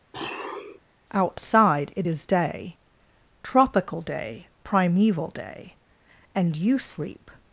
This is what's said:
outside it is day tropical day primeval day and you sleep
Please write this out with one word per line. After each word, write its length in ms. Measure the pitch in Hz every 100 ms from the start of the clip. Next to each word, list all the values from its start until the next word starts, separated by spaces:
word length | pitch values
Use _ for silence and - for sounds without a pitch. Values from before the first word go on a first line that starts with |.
| _ - - - - - - - _ _ _
outside 760 | 196 185 - - 220 208 147 147
it 140 | - 165
is 180 | 156
day 540 | - 180 165 - 180 - _ _ _ _ _ _
tropical 580 | - 262 262 202 - 165
day 460 | 160 143 - 117 - _
primeval 640 | - 196 180 175 220 165 160
day 460 | - - - - _ _ _ _ _ _
and 220 | 202 175 156
you 220 | 196 262
sleep 520 | - - 147 - - - _